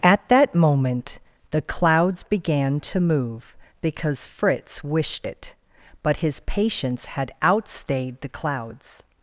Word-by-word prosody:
At 200 +3 +6
that 255 -3 +6
moment 135 -5 +2 0.3
the 155 - +1
clouds 170 +4 +2
began 150 -8 0
to 185 - -3
move 130 -10 -1 0.3
because 155 -3 -2
Fritz - - -2
wished 155 +1 -2
it, - - -10 0.5
but 150 -1 +2
his 155 -4 -2
patience 200 - -1
had 135 -2 -5
outstayed 140 - 0
the 140 - -8
clouds. 130 -6 -7
150 Hz, 125 wpm, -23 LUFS, 135-175 Hz, 0.5 s, At